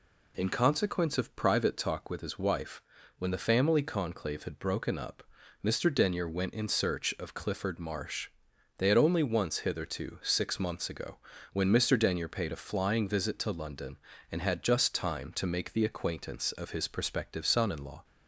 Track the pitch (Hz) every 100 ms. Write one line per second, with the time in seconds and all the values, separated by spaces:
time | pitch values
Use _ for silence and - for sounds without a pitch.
0 | _ _ _ - 92 - 123 - 208 -
1 | 160 - - - 101 110 113 - - 76
2 | - 87 80 - 98 82 73 - _ -
3 | - _ 92 92 - 117 147 156 139 107
4 | 85 82 78 73 - 76 95 101 - 82
5 | 62 - - - - _ 104 - 170 135
6 | 98 87 85 82 92 107 107 - 95 78
7 | - - 90 - - 95 98 82 82 78
8 | - - - _ _ _ _ - 95 107
9 | 151 175 139 110 90 - 95 80 80 -
10 | 69 - - - 101 - 90 87 - -
11 | - - - - - 98 95 117 - 123
12 | 107 87 82 - 82 82 - 101 95 113
13 | 101 104 98 - 113 82 78 71 69 -
14 | - - - 85 95 87 - 123 - -
15 | 87 76 76 - 92 87 - 113 107 -
16 | 90 82 - 64 - - 85 82 - -
17 | - 90 - 82 - 120 110 78 69 73
18 | - _